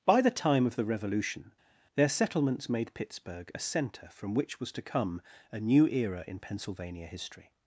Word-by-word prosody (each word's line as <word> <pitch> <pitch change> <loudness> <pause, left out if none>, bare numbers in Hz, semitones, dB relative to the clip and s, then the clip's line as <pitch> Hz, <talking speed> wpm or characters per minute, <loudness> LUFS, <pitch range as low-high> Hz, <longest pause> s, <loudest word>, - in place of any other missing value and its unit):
By 250 - +8
the 250 -1 +6
time 145 - +4
of 120 - -1
the 115 - 0
Revolution, 105 -2 -2 0.4
their 145 +1 +7
settlements 145 - +1
made 115 -1 -2
Pittsburgh 90 -1 -10
a - - -8
center - - -3
from 100 0 -7
which 145 +1 -1
was 125 - -6
to - - -7
come 90 -10 -2 0.3
a 110 - -6
new 135 +8 +7
era 100 -8 -2
in 95 -1 -9
Pennsylvania 90 -5 -9
history. 85 - -11
115 Hz, 180 wpm, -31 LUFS, 95-140 Hz, 0.4 s, By